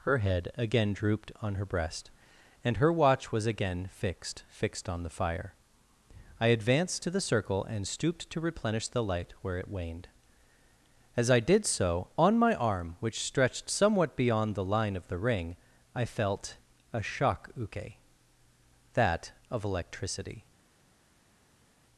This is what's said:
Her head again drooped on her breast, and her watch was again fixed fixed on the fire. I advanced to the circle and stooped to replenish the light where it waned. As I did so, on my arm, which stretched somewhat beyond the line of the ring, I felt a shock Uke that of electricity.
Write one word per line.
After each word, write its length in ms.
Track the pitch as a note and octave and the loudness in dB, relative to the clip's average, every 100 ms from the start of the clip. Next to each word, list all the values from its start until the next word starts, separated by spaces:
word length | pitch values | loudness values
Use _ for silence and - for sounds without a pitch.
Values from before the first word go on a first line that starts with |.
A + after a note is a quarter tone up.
Her 140 | - C3+ | 2 2
head 340 | G2 F2+ E2+ - | 4 2 -2 -4
again 360 | A#2 A#2+ G#2 | 0 2 2
drooped 380 | G2 G#2 G#2+ - - | 2 0 0 -4 -8
on 140 | A2 | -6
her 100 | G2 | -4
breast, 440 | G2 F2+ D#2+ - - - - - - _ | -2 -2 -2 -6 -14 -20 -20 -20 -20 _
and 140 | A#2+ G2+ | -2 2
her 140 | D3+ | 2
watch 400 | E3+ C#3 B2+ - | 6 4 4 0
was 140 | A2+ | -2
again 420 | A2 G#2+ G2 F2 F#2 | -2 -2 -2 -2 -6
fixed 460 | - G2+ - - - - | -4 -4 -4 -12 -14 -18
fixed 420 | - G#2+ - - | -6 -4 -4 -6
on 140 | F2 | -6
the 80 | E2+ | -6
fire. 420 | - F2+ F2 G2 _ _ _ _ _ _ - - - | -2 -2 -2 -8 _ _ _ _ _ _ -20 -20 0
I 80 | A#2 | 2
advanced 560 | A#2 G#2+ C3+ F3+ - | 4 4 2 2 -4
to 100 | - | -2
the 100 | F#3+ | -4
circle 440 | - A#2 - F#2+ | 0 0 2 -2
and 200 | - A2 | -2 -6
stooped 460 | F#2+ - D#3 F3 - | -6 -2 -2 -2 -8
to 100 | E3+ | -6
replenish 460 | E3 D#3+ A2+ A2 - | -6 -4 -2 -2 -2
the 160 | B2 | -2
light 320 | G#2+ F2 F2 - | 0 -2 -4 -8
where 160 | F#2+ F2+ | -6 -4
it 120 | - | -4
waned. 360 | G2 E2+ E2 - _ _ _ _ _ _ _ _ _ _ - | -6 -6 -10 -14 _ _ _ _ _ _ _ _ _ _ -2
As 120 | A#2+ | 4
I 120 | B2 | 4
did 260 | A2 G#3 - | 6 4 2
so, 400 | - F#2 F2 - - | 0 2 2 -2 2
on 220 | F3 A#3 | 4 4
my 160 | A#3 | 2
arm, 400 | G#3+ A#2+ F#2 E2 E2+ | 2 0 0 -4 -4
which 240 | A2+ - | -6 -4
stretched 440 | - - B2+ - - | -4 2 2 2 -6
somewhat 460 | - G3+ G3+ D3+ | 2 4 4 0
beyond 400 | - A#2+ A2 G#2+ | 2 2 2 2
the 100 | G2+ | -2
line 300 | F#2 G#2+ G#2+ | 0 2 0
of 140 | F#2+ - | -2 -4
the 100 | F2+ | -2
ring, 380 | A#2 G#2 E2 F2 _ _ _ C3 | 0 0 -4 -10 _ _ _ -4
I 80 | |
felt 500 | A2+ - G2+ G2 - - _ _ _ | -4 0 0 -2 -6 -14 _ _ _
a 100 | A#2 | -6
shock 460 | G2 - C3+ F#2 - - | -4 0 0 0 -8 -10
Uke 380 | G#2+ G2+ A2 - _ _ _ _ _ _ _ _ _ | -8 -8 -12 -16 _ _ _ _ _ _ _ _ _
that 380 | - G#2+ E2 - - _ | 2 2 2 -6 -20 _
of 140 | B2 | -4
electricity. 800 | G2+ F#2 - - F#2+ - F#2+ A2+ _ _ _ _ _ _ _ _ _ _ _ _ _ _ _ | -2 -2 -4 -8 -8 -8 -10 -14 _ _ _ _ _ _ _ _ _ _ _ _ _ _ _